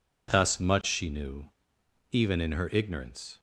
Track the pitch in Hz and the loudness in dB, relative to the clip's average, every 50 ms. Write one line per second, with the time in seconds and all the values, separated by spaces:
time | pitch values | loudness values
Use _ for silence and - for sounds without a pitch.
0 | _ _ _ _ _ - - 98 92 - - - 92 90 98 98 - - - - | _ _ _ _ _ 2 4 4 4 4 0 0 2 2 2 2 2 -2 -4 -4
1 | 90 82 73 73 71 69 67 71 73 - _ _ _ _ _ _ _ _ _ _ | -4 -4 -4 -6 -6 -8 -8 -12 -14 -16 _ _ _ _ _ _ _ _ _ _
2 | _ _ - 123 113 101 92 85 82 80 76 85 90 82 - 104 110 104 87 71 | _ _ 2 2 2 4 2 0 0 0 0 -2 -2 0 0 0 0 0 -6 -6
3 | 64 60 57 - - - - _ | -8 -10 -14 -16 -16 -16 -16 _